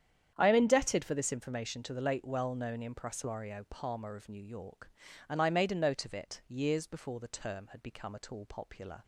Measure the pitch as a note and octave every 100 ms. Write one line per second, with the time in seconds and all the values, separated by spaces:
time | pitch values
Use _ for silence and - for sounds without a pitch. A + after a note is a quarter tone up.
0 | _ _ _ - F#3+ A3+ A#3 C4 - F#3
1 | - C#3+ C3+ B2 C3 A#2+ A2+ B2+ A#2+ B2+
2 | C3+ C3+ C3 C3 B2+ B2+ A#2+ A#2 A#2 A#2+
3 | A#2+ - B2 A2 G#2+ G#2 G#2 - C3 A#2
4 | G#2+ G#2 - G2+ G2+ A2+ F#2 - - _
5 | - - - D3+ D#3+ E3+ F#3+ F#3 D#3 C3+
6 | - G2+ - - _ B2+ C#3+ D#3 D#3 D#3+
7 | - A#2+ A#2 - A2+ G2 G#2 A2+ A#2 -
8 | G#2 G#2 - A2+ G#2 - A2 - F#2+ E2+